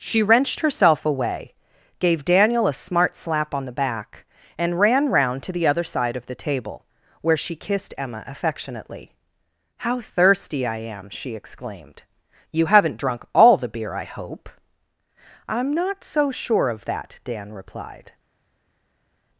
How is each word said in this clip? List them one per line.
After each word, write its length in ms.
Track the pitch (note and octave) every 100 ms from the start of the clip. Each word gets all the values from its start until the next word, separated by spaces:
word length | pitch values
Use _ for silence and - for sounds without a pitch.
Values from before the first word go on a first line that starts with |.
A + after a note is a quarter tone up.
She 200 | - A3+
wrenched 380 | G#3 A#3 C#4 -
herself 440 | D#4 - F#3 D#3
away, 480 | D#3 C3+ A#2 E2 - _ _ _ _ _
gave 260 | F3 E3
Daniel 400 | C#3+ F3+ G#3+ A#3+
a 80 | G3
smart 420 | C3+ - F3 F3
slap 380 | - - D#3 D3+
on 120 | C#3+
the 140 | C3 B2
back, 460 | C3+ A2+ - - _ _ - -
and 220 | E3+ F3
ran 300 | G#3 B3+ D4
round 340 | E3+ C3 C3+
to 80 | -
the 160 | F3 D#3+
other 160 | D3+
side 320 | E3+ C#3+ B2
of 100 | B2
the 80 | -
table, 540 | B2+ D3+ C#3 A2 - _ _ _ _
where 160 | D#3+ D#3
she 180 | -
kissed 380 | D#3 - G3+ - -
Emma 240 | C3+ A2
affectionately. 880 | - C#3 E3 - - A#2+ - - - _ _ _ _ _ _ _
'How 240 | A#3 B3+
thirsty 640 | G#3+ - F#3 G3 - C#3
I 120 | A#2+ A2+
am!' 340 | A2+ G#2 G2
she 240 | - C3
exclaimed. 680 | A2 - - B2 F#2+ C#2+ - _ _ _ _ _
'You 140 | D#3
haven't 320 | D#3+ G#3 E3+ A2+
drunk 280 | C3+ A#2+ -
all 220 | D3+ A#3 E3+
the 120 | B2
beer, 240 | A#2 G#2+
I 120 | F#2+
hope.' 440 | F#2+ - F2+ D#3 - _ _ _ _ _ _ _ - - -
'I'm 240 | A3+ C4
not 320 | D4+ F#4 F#4+
so 280 | - D4+ C#4+
sure 380 | B3+ - G#3+ C3+
of 160 | A2
that,' 340 | - F#2 - -
Dan 300 | - A2+ G2+
replied. 600 | G#2+ - A#2 C#2+ A1 - _ _ _ _ _ _ _ _ _ _ _ _